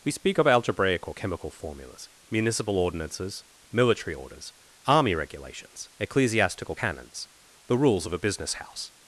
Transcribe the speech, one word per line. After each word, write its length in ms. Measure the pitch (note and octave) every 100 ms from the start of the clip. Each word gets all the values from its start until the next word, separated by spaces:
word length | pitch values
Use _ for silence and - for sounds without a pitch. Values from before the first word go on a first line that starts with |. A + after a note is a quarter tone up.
We 60 | D3+
speak 300 | - F#3+ F#3
of 80 | D3+
algebraic 600 | B2 - G2 F#2+ F2 -
or 60 |
chemical 400 | - G2 E2+ D#2
formulas, 560 | - D#2+ C#2+ C2 - - - -
municipal 480 | A2 A2 A2 G#2+ G2
ordinances, 680 | F2+ E2 D#2 - F#2+ - - - -
military 420 | A2 B2 G#2 -
orders, 400 | D#2+ C2+ C#2+ - - - _
army 300 | - D3+ B2+
regulations, 720 | E2 C#2+ D2 C2 - - - - -
ecclesiastical 760 | G#2 C#3 B2+ A2 F#2+ - -
canons, 560 | F#2+ A2 C#2 B1 - - _ - - -
the 100 | B2
rules 260 | C#3+ G2
of 80 | E2+
a 60 | E2+
business 360 | G#2 F#2+ D#2
house. 380 | - - - - _